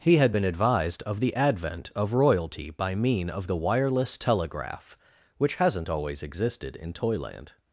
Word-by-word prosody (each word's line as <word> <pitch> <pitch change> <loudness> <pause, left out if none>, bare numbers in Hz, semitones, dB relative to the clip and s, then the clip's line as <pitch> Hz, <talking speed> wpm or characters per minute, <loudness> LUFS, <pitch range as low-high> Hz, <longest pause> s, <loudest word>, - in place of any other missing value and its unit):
He 170 0 +8
had 130 -6 +5
been 105 -2 +1
advised 90 -2 +2
of 105 -1 -5
the 125 -2 0
advent 90 - 0
of 105 +3 -2
royalty 85 - +2
by 95 +4 -3
mean 110 -6 +1
of 95 0 -7
the 95 - -1
wireless 130 +8 +1
telegraph, - - -2 0.4
which 145 +1 +1
hasn't 165 - +1
always 75 -2 -4
existed 95 - -4
in 85 +2 -10
Toyland. 115 +2 -4
105 Hz, 165 wpm, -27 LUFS, 85-125 Hz, 0.4 s, He